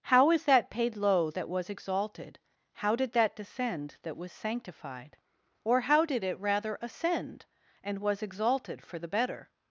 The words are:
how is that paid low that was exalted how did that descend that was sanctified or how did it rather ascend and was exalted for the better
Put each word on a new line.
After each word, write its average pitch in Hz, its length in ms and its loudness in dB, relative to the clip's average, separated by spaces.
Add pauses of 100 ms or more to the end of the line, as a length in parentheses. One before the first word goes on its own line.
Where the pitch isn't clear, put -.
how 269 260 6
is 330 140 2
that 254 240 4
paid 233 280 -2
low 190 340 4
that 170 160 -4
was 180 220 -4
exalted 190 720 -4 (340)
how 214 220 0
did 254 160 -2
that 226 240 2
descend 202 640 -6
that 160 160 -8
was 180 140 -8
sanctified 156 880 -8 (460)
or 247 180 2
how 302 240 4
did 262 180 -2
it 185 160 -2
rather 202 420 -2
ascend 233 640 -4 (380)
and 202 160 -4
was 208 240 0
exalted 208 580 -2
for - 160 -10
the 165 100 -8
better 208 440 -4 (180)